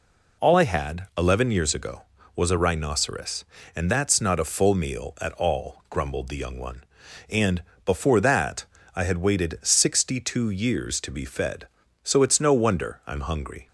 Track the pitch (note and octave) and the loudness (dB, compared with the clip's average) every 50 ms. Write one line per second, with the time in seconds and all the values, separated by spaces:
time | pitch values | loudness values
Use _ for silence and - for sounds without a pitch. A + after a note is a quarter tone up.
0 | _ _ _ _ _ _ _ _ - D3 E3+ F3+ E3+ A#2 F2 D2+ D2 D2 D#2+ F2 | _ _ _ _ _ _ _ _ 4 6 6 6 6 4 0 -2 -2 -4 -8 -8
1 | F#2+ - _ - F2 F2+ F#2+ G#2 B2+ B2 A2 F2+ D#2+ D2+ - - - - - - | -10 -8 _ 0 4 4 4 4 4 2 2 2 0 0 -2 -4 -6 -8 -12 -12
2 | - _ _ _ - - _ - F2 E2+ F#2 E2+ F2 E2+ E2+ D#2 D2+ D2 D2 - | -18 _ _ _ -20 -12 _ -2 0 2 2 2 2 2 0 0 -4 -4 -2 -4
3 | - - - - - - - - - _ - - - - _ F2 E2+ F2 A#2+ C3+ | -4 -4 -6 -10 -10 -8 -10 -10 -10 _ -20 -20 -20 -12 _ -4 -2 0 0 0
4 | C#3+ - - - A2+ G2 F2+ D#2+ - - - - G2 G2+ G2+ F#2+ D#2+ C#2 B1+ A1+ | 0 0 0 2 2 2 2 2 0 -4 0 4 4 4 4 2 0 -2 -6 -8
5 | - - - - - E2 - - E2+ F2 D2 B1+ - - - - _ _ - D#2+ | -8 -10 -10 -8 -8 -8 -4 -2 0 0 0 -2 -6 -10 -14 -18 _ _ -4 -4
6 | D2 C#2 C2 C2+ C2 C2+ D2 C2+ B1+ B1+ B1+ B1+ B1 C2 B1+ B1 - _ _ _ | -4 -2 -4 -6 -6 -8 -8 -8 -8 -8 -8 -10 -10 -10 -12 -14 -18 _ _ _
7 | - - - - - - - A2 G#2 F#2+ F2+ E2+ - _ _ _ _ - F#2 - | -20 -20 -20 -20 -14 -4 -2 0 2 2 2 0 -4 _ _ _ _ -2 -2 2
8 | - C#3+ B2+ G2+ F#2+ C3 C#3 F#2+ D2 A#1 - - - _ _ _ - - _ - | 4 4 4 6 6 4 2 2 0 -2 -6 -10 -16 _ _ _ -20 -12 _ -6
9 | F2+ F2+ F#2 E2+ F2 G2+ G#2 F2+ F2+ D#2+ - - - - - - - - - - | -2 -2 -2 0 2 0 2 2 0 -4 -4 -6 -2 0 2 2 2 2 0 0
10 | - - C3 B2 B2 - - B2 A#2+ A2 F#2+ F#2 A2 B2+ A2 C#2+ A#1+ A#1+ A#1+ - | -2 -2 -4 -6 -6 -4 -4 -2 -2 -2 -2 -2 -2 -2 -2 -2 -4 -6 -8 -8
11 | - - C2+ C#2+ C2+ - - - F2 C2+ G1+ - - - _ _ _ _ _ _ | -8 -8 -8 -10 -10 -8 -4 -4 -4 -4 -4 -8 -16 -20 _ _ _ _ _ _
12 | _ - - C#3+ C3+ B2 - - D3+ D3 C#3+ B2 A2+ A2+ G2 D#2+ C#2 A1 A1+ - | _ 2 4 4 4 4 4 2 4 4 4 4 4 2 2 0 -2 -6 -8 -14
13 | _ - C2 D2 C#2 D#2 E2 D2+ C2+ - - - - _ | _ -8 -8 -6 -4 -4 -4 -4 -6 -10 -12 -16 -20 _